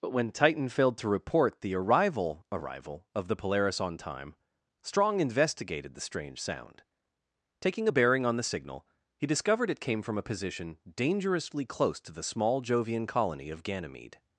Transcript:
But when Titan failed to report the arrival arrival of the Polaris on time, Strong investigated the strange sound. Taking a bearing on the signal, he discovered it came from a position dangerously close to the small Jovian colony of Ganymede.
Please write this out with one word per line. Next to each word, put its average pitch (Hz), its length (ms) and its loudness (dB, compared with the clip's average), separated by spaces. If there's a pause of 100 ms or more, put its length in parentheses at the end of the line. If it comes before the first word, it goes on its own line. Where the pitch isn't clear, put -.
But - 100 -4
when 120 200 0
Titan 147 360 4
failed 127 300 4
to 117 100 -4
report 110 540 2
the 92 140 -2
arrival 95 760 2
arrival 73 640 -8
of 95 140 -2
the 107 80 0
Polaris 101 440 2
on 90 180 -2
time, 71 380 -10 (460)
Strong 202 380 2
investigated 107 720 0
the 62 80 -14
strange 71 400 -8
sound. - 400 -8 (800)
Taking 220 280 -2
a 220 40 4
bearing 127 340 6
on 120 140 2
the 123 40 -2
signal, 67 440 -8 (320)
he 147 80 -2
discovered 208 440 2
it 147 100 -4
came 110 220 0
from 110 140 -4
a 104 60 -2
position 90 560 -6 (180)
dangerously 165 720 0
close 101 340 0
to - 120 -18
the 80 120 -10
small 117 380 0
Jovian 113 440 0
colony 78 440 -2
of 80 120 -10
Ganymede. 67 580 -8 (180)